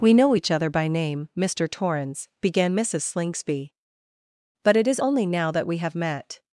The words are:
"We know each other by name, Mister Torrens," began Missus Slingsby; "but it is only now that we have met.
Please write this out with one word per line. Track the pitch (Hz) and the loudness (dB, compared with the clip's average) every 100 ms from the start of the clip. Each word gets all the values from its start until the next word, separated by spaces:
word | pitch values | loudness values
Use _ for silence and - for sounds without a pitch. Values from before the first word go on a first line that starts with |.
"We | 226 | 8
know | 233 277 | 6 6
each | 220 - | 2 0
other | 156 160 | 0 0
by | 160 156 | 0 0
name, | 165 156 143 151 | -2 -2 -4 -8
Mister | - 185 - 165 | -4 -4 -2 -4
Torrens," | - 185 151 135 135 - _ | -2 -2 -2 -4 -10 -16 _
began | 196 180 180 | -2 0 0
Missus | 185 226 160 | 0 -2 -4
Slingsby; | - 175 170 170 - 143 139 _ _ _ _ _ _ _ _ _ | -4 -4 -4 -6 -4 -6 -6 _ _ _ _ _ _ _ _ _
"but | 208 214 | 2 4
it | 226 | 2
is | 269 | 0
only | 262 277 | 0 0
now | 185 175 160 | 0 0 0
that | 160 160 | -2 -2
we | 170 | -4
have | 170 | -4
met. | 165 170 139 - - _ | -4 -4 -6 -10 -20 _